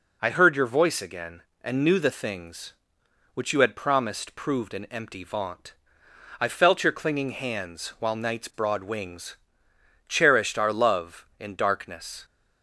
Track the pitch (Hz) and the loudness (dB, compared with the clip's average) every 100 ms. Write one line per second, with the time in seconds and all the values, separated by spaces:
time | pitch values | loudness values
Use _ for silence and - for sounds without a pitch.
0 | _ _ 117 170 180 139 123 131 170 - | _ _ -2 4 4 6 0 2 2 0
1 | 92 90 85 85 _ _ - 131 151 190 | -8 -10 -12 -14 _ _ -4 0 2 2
2 | 147 - 113 95 85 - - _ _ _ | 0 -2 -8 -8 -12 -16 -18 _ _ _
3 | _ _ _ - 123 147 123 - 143 135 | _ _ _ -8 -2 4 4 4 2 2
4 | 113 - - - - 135 104 98 101 120 | 2 -6 -12 -8 -4 -4 -4 -10 -10 -10
5 | 110 98 90 107 92 90 - _ _ _ | -10 -14 -8 -6 -6 -8 -20 _ _ _
6 | _ - - - 120 - 175 185 170 - | _ -20 -20 -6 -6 4 4 6 0 0
7 | 160 143 135 110 131 110 90 85 - - | -4 -2 -4 -6 -6 -6 -8 -10 -12 -6
8 | 113 110 117 117 - - 107 104 95 110 | -4 -2 -4 -6 -10 -4 -2 -2 -4 -6
9 | 92 87 - - _ _ _ _ _ _ | -8 -12 -16 -18 _ _ _ _ _ _
10 | _ - 160 123 101 - 107 107 117 95 | _ 4 6 6 2 0 0 4 4 4
11 | 85 - _ _ 107 95 104 98 - 85 | -2 -18 _ _ -14 -2 0 0 -6 -14
12 | - - - _ _ _ | -14 -16 -18 _ _ _